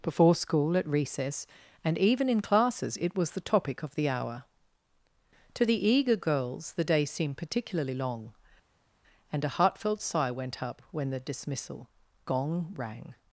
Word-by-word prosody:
Before 170 +1 +6
school, 160 -1 +1
at 185 - +1
recess, 140 -1 -2 0.4
and 160 0 +1
even 250 - +4
in 225 -4 +3
classes 235 +5 +2
it 175 +2 -2
was 175 -4 0
the 190 - -6
topic 170 - 0
of 150 -1 -8
the 150 -1 +1
hour. 125 0 -4 1.1
To 240 - +3
the 225 -3 +2
eager 250 +1 +5
girls 145 - -2
the 170 - 0
day 155 -2 +3
seemed 145 -1 -3
particularly 170 - -3
long, 120 -4 -5 1.0
and 150 -1 -2
a 150 - 0
heartfelt 210 +6 +2
sigh 145 -6 0
went 130 0 -7
up 125 - -6
when 140 -3 -3
the 130 -1 -4
dismissal 140 0 -7 0.4
gong 160 +8 -2
rang. 115 -5 -9
155 Hz, 155 wpm, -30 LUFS, 135-190 Hz, 1.1 s, Before